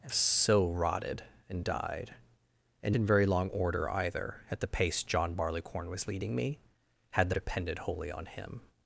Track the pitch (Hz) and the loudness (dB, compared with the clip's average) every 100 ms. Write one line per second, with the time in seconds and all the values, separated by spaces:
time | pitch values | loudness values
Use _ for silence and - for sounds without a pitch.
0 | - - - - - 104 87 87 82 90 | -2 2 6 6 8 6 4 0 0 0
1 | - - - - _ 92 90 87 82 78 | -6 -8 -10 -20 _ -6 -4 -4 -4 -6
2 | - - _ _ _ _ _ _ 107 107 | -10 -14 _ _ _ _ _ _ 0 2
3 | 104 104 98 90 95 - 90 85 80 95 | 6 6 6 4 0 0 -2 0 -2 -2
4 | 87 - 95 - - 110 - - 87 - | -2 -4 -8 -12 -10 -6 -4 0 0 0
5 | - 90 85 85 82 82 - 92 85 90 | 0 0 0 -2 -2 -4 -6 -10 -8 -8
6 | - 98 101 120 127 151 _ _ _ _ | -6 -6 -4 -2 -4 -6 _ _ _ _
7 | _ - 92 92 - - 85 85 - 82 | _ 0 2 0 -2 -4 -4 -4 -6 -6
8 | 80 - - - - - - _ | -6 -8 -10 -12 -12 -14 -16 _